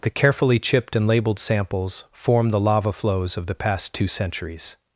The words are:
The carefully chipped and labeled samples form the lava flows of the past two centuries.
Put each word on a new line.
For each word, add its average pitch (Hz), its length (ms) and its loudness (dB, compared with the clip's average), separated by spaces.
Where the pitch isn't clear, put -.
The - 80 -2
carefully 135 480 2
chipped - 380 0
and 107 100 2
labeled 110 320 2
samples 98 720 -2
form 117 380 2
the 107 100 2
lava 107 320 2
flows 95 460 -2
of 90 80 -6
the 95 100 -4
past - 380 -4
two 101 140 -2
centuries. 87 680 -4